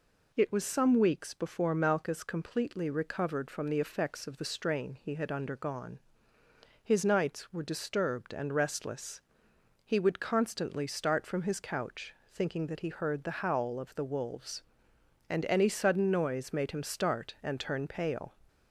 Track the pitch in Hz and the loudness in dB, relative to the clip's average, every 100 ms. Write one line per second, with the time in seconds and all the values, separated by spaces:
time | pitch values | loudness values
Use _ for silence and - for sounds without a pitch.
0 | _ _ _ - 208 208 - - 262 240 | _ _ _ 2 2 2 0 2 6 8
1 | 202 143 - - 165 - 170 160 156 156 | 6 4 -4 -6 -6 0 2 4 4 4
2 | - 160 - 165 - 240 240 190 160 143 | 0 -6 -4 -6 -2 -2 -2 -2 -2 0
3 | 160 - 175 147 135 - 147 151 147 - | -2 -2 0 0 -4 -4 0 0 0 -2
4 | 156 - - 135 156 - 170 147 127 131 | -2 -4 -10 -6 -6 -2 0 0 -4 -8
5 | - 147 147 143 135 135 151 131 120 127 | -8 -4 -4 -2 -4 -4 -6 -6 -10 -14
6 | _ _ _ _ _ _ - _ - 208 | _ _ _ _ _ _ -20 _ 2 4
7 | 202 202 147 - - 175 151 160 - 202 | 6 4 2 -4 -8 -8 -4 -6 -2 0
8 | 170 123 - - 143 143 147 - - 117 | 0 -2 -6 -6 -2 0 0 -2 -8 -8
9 | - - _ _ _ _ _ _ _ 214 | -10 -14 _ _ _ _ _ _ _ 4
10 | 190 185 - 226 226 - 170 143 143 - | 4 2 0 2 2 -2 -4 -2 -4 -2
11 | 156 156 - 185 180 190 - 147 120 - | 2 2 0 -4 -2 -4 -4 -4 -4 -8
12 | - - _ - 180 165 156 156 170 - | -16 -16 _ -2 -2 0 -4 -4 -6 -2
13 | 156 147 156 160 190 135 120 123 131 - | -2 -2 -4 -4 0 2 2 -4 -6 -6
14 | 135 139 120 131 - - _ _ _ _ | -2 -2 -2 -6 -10 -12 _ _ _ _
15 | _ _ _ 165 - 185 208 - 196 185 | _ _ _ -2 2 4 4 4 2 4
16 | 196 185 151 131 - 151 139 147 - - | 4 4 2 -2 -2 -2 -2 -4 -6 -2
17 | 180 117 - - 147 135 - 139 143 - | 0 0 -6 -8 -6 -4 -2 -4 -4 -2
18 | 165 131 - _ - _ _ | -2 -2 -8 _ -20 _ _